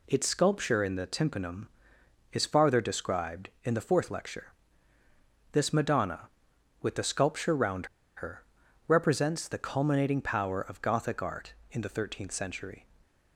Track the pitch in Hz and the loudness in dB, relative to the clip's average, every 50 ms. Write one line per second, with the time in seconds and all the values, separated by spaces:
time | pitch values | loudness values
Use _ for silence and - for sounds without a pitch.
0 | _ - - 127 - - - - 175 185 98 - - - 123 107 101 95 95 92 | _ 0 0 0 2 -2 2 4 4 4 4 0 0 0 2 2 2 0 0 -4
1 | 90 - - - 156 156 - 101 90 87 87 95 110 - _ _ _ - - _ | -4 -6 -2 0 0 0 0 -4 -6 -6 -8 -10 -12 -14 _ _ _ -20 -20 _
2 | _ _ _ _ _ _ - - - - - 151 156 147 127 120 104 101 95 - | _ _ _ _ _ _ -4 -4 -2 2 6 6 6 8 6 4 4 2 -4 -2
3 | - - 95 90 85 82 85 92 98 - _ _ _ 127 117 110 - - 180 175 | -2 -2 0 0 -2 -4 -8 -12 -14 -18 _ _ _ -2 -2 -2 0 2 2 2
4 | - - 98 92 - - - - - - _ _ _ _ _ _ _ _ _ _ | 2 0 -8 -8 -8 -10 -12 -12 -14 -16 _ _ _ _ _ _ _ _ _ _
5 | _ _ _ _ _ _ _ _ _ _ - 147 143 - - 151 147 147 151 131 | _ _ _ _ _ _ _ _ _ _ 0 0 0 2 0 2 2 4 2 2
6 | 107 92 80 - - - _ _ _ _ _ _ _ _ _ _ - 113 - - | 2 0 -4 -10 -12 -20 _ _ _ _ _ _ _ _ _ _ -6 -4 -2 -2
7 | 104 - - - 135 151 - - - - 160 135 117 98 95 92 85 - _ _ | -4 -2 2 2 2 2 2 -2 -2 -2 2 2 2 0 0 -4 -8 -10 _ _
8 | _ _ _ - - 85 87 - _ _ _ _ _ _ _ _ _ - 160 170 | _ _ _ -12 -10 -10 -10 -14 _ _ _ _ _ _ _ _ _ 4 4 4
9 | 165 165 135 - 147 151 170 156 - - - - - - - 135 143 151 143 139 | 6 4 2 2 0 -2 -2 -4 -6 -8 -8 -8 -8 -4 -2 0 2 4 4 4
10 | 139 135 143 139 - - - 107 101 98 95 95 - - 101 - - 110 110 113 | 2 2 0 0 0 -2 -2 0 0 0 -2 -4 -4 -6 -10 -4 0 0 0 0
11 | - 120 113 - 95 85 - - - - - - - - - 120 104 98 - - | 0 -2 -4 -4 -4 -6 -6 -8 -12 -16 -20 -20 -20 -8 -6 -6 -6 -4 -2 -4
12 | 107 95 - - 101 90 - - 95 92 87 - - 95 - - - _ _ _ | -4 -4 -6 -10 -10 -8 -6 -6 -6 -6 -8 -10 -12 -12 -14 -16 -20 _ _ _
13 | _ _ _ _ _ _ _ | _ _ _ _ _ _ _